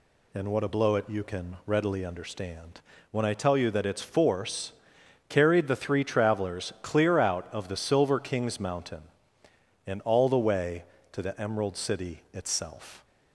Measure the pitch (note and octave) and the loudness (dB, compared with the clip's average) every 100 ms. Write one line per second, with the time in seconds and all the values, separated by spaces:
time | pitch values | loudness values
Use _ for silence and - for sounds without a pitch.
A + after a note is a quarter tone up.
0 | _ _ _ G2+ G2+ G#2+ G2+ G#2+ A2 G#2 | _ _ _ -8 -2 -2 0 2 4 2
1 | G2+ G#2+ G2+ G2 F2+ F#2 - G#2 G2+ F#2+ | 0 -6 -4 -6 -8 -12 0 0 0 -2
2 | F2+ F2 E2+ - F2+ E2 E2 - _ - | -6 -8 -12 -10 -10 -10 -16 -20 _ -20
3 | _ G#2+ G#2+ G#2 C#3+ C#3 A#2+ G#2 G2 F#2 | _ 0 0 2 2 4 2 2 -2 -4
4 | - D#3+ D#3 F#2 - - - - _ _ | -2 2 2 2 -6 -8 -10 -16 _ _
5 | - _ _ C#3+ D3+ F3 C#3+ B2+ - C#3 | -20 _ _ 4 6 6 2 -4 0 0
6 | C3+ C3 A2 G2+ F#2 F2+ - - - D3+ | 2 4 4 4 -2 -4 -10 -12 0 2
7 | E3 E3+ G#2+ F2+ - A2 F#2 G2 - C#3 | 4 4 4 0 -4 -10 -6 -8 0 2
8 | C#3 C3 - B2+ A#2+ - F#2+ F2+ - D#2 | 4 2 0 -4 -4 -4 -6 -6 -10 -14
9 | D#2+ _ _ _ - _ _ _ - G2 | -16 _ _ _ -20 _ _ _ -10 -6
10 | A2+ A#2 C3 C3 A2 F#2+ F2 F2 - _ | 2 4 4 4 2 0 -2 -6 -14 _
11 | _ - F#2 - G#2+ G#2+ G#2 F2 - G2 | _ -8 -8 -6 -6 -4 -4 -4 -6 -4
12 | F2+ D#2 _ F#2+ - - E2 C#2 - - | -6 -10 _ -12 -6 -6 -6 -14 -20 -20
13 | _ _ _ | _ _ _